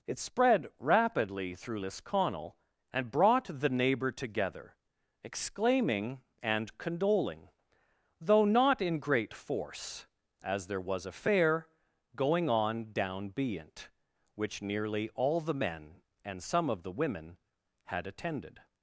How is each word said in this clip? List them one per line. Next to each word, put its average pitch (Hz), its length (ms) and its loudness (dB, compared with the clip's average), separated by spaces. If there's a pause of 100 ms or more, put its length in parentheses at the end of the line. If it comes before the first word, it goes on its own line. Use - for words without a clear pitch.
It - 120 -6
spread 226 480 2 (120)
rapidly 110 760 2
through 107 260 -6
Lisconnel, 95 760 -2 (360)
and 123 200 -4
brought 220 340 4
the 143 240 -2
neighbor 127 420 2
together 101 640 -4 (480)
exclaiming 135 960 0 (200)
and 110 360 -2
condoling, 170 720 -2 (720)
though 208 260 6
not 247 360 4
in 170 180 0
great 127 340 2
force, - 760 -6 (360)
as 95 240 -2
there 98 140 -4
was 92 240 -4
a 95 60 -8
fair 165 560 2 (480)
going 156 340 2
on 110 440 0
down 98 360 -2
beyant, 98 600 -6 (460)
which 104 260 -6
nearly 107 480 -2
all 147 320 0
the 156 120 -4
men 82 480 -6 (220)
and 95 180 -8
some 170 280 0
of 95 140 -2
the 92 80 -8
women 90 460 -6 (480)
had 90 220 -6
attended. 113 540 -8 (220)